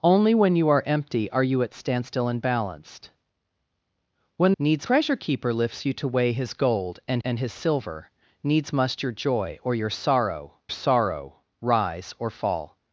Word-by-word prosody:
Only 200 +6 +6
when 205 -5 +5
you 165 -2 +3
are 145 -2 +6
empty 145 -8 -1
are 130 +4 +2
you 130 0 +2
at 120 - -3
standstill 125 -1 -2
and 120 -1 -2
balanced. 110 - -4 1.2
When 185 +3 +5
needs 150 0 +1
treasure 280 +2 +3
keeper 130 - -2
lifts 115 +3 -2
you 135 - +1
to 135 - -4
weigh 125 -1 +2
his 125 0 -4
gold 100 -10 0
and 125 -2 -1
and 120 -1 -2
his 120 -2 -4
silver, 105 - -3 0.3
needs 150 0 +1
must 130 -2 0
your 130 -3 -2
joy 125 +4 -2
or 125 -1 -1
your 110 -2 -2
sorrow 110 - 0
sorrow 70 -1 0 0.2
rise 100 -7 -1
or 115 -1 -4
fall. - - -4
125 Hz, 165 wpm, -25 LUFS, 115-145 Hz, 1.2 s, Only